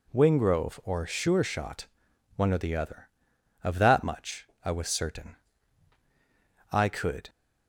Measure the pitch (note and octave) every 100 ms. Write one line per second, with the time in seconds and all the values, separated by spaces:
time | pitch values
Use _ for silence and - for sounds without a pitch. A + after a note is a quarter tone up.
0 | _ A#2 D#3 D3+ G#2 E2+ D#2+ - - F2
1 | E2 - E3 F#3 - - C#2+ - - _
2 | _ _ _ - G2 F2+ E2+ E2 D2+ -
3 | - _ _ _ _ _ F#2 F2+ G#2+ B2+
4 | F2+ D2 - - - _ F2+ E2+ E2 -
5 | D#2+ - E2+ - _ _ _ _ _ _
6 | _ _ _ _ _ _ _ G2 G#2 -
7 | F2+ C2+ - _ _ _